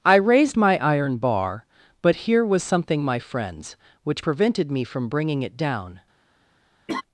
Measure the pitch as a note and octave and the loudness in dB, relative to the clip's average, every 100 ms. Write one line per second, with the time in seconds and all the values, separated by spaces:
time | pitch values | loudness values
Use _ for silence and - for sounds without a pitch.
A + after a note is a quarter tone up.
0 | F3+ G3 G3+ B3 D4 A3+ G3+ F#3 D3 D3 | 6 4 6 4 4 2 2 2 2 0
1 | C#3 B2 B2+ G#2 F#2+ G#2 _ _ _ _ | 0 -2 0 0 -2 -6 _ _ _ _
2 | F3 E3 - A#3 A3+ F#3 - F3 D#3+ D3+ | 0 0 2 2 2 0 2 -2 0 -2
3 | C#3+ B2 - B2+ G2 D#2+ - - _ _ | 0 -4 -4 -6 -6 -10 -16 -20 _ _
4 | D3 D3 - C#3+ G#3+ A3 D3 C#3 A#2+ C3+ | -6 -4 -4 0 0 0 -2 -4 -4 -6
5 | A#2+ C#3+ D#3 C#3+ B2+ A#2+ D3+ A#2 F#2 F2+ | -4 -2 -2 -2 -4 -4 -4 -4 -8 -16
6 | _ _ _ _ _ _ _ _ - B5+ | _ _ _ _ _ _ _ _ -10 -10
7 | - | -8